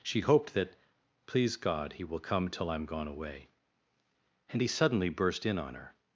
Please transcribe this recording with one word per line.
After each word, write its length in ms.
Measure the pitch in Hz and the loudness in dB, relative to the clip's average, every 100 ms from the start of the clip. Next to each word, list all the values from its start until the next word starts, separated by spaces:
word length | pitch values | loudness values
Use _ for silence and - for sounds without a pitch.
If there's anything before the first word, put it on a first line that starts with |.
She 180 | - 113 | -2 0
hoped 320 | 104 147 - | 6 4 4
that 220 | 98 90 - _ _ _ _ | -2 -2 -6 _ _ _ _
"please 300 | - 131 120 | -2 0 0
God 380 | - 95 78 73 | 0 -2 -2 -4
he 100 | - | -8
will 160 | 85 80 | -6 -6
come 300 | - 98 90 | -2 0 0
till 200 | - 85 | -2 -4
I'm 160 | 80 | -2
gone 220 | 78 80 76 | -4 -6 -6
away," 400 | 73 76 69 76 _ _ _ _ _ _ _ _ _ _ | -6 -8 -10 -16 _ _ _ _ _ _ _ _ _ _
and 120 | 120 | -2
he 60 | 120 | 0
suddenly 420 | - 160 117 90 | 4 4 4 2
burst 360 | 78 92 85 | 2 0 2
in 120 | 110 95 | 0 0
on 180 | 69 | -4
her. 200 | 62 69 _ _ | -10 -16 _ _